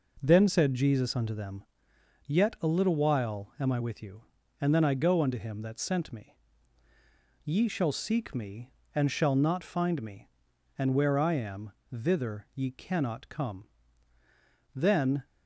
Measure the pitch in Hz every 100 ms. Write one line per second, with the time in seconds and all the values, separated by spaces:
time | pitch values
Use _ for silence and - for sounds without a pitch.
0 | _ - 135 180 202 - 143 123 139 139
1 | 127 127 113 107 98 98 - _ _ _
2 | _ _ - 151 208 - 160 170 190 156
3 | 151 143 117 104 98 - 131 123 120 107
4 | 104 107 _ _ _ _ 143 160 151 139
5 | 165 180 143 120 113 104 110 113 - 185
6 | - 110 - _ _ _ _ _ _ _
7 | _ _ _ _ - 180 233 - 165 -
8 | - 226 - 123 104 104 123 _ _ 151
9 | 143 - 147 135 151 180 - 175 175 160
10 | 110 101 - _ _ _ _ - 135 131
11 | 147 139 160 151 107 98 104 _ _ 120
12 | 123 185 120 104 - - 131 - - 180
13 | 127 117 - - 127 98 104 _ _ _
14 | _ _ _ _ _ _ _ 131 175 185
15 | 131 139 - _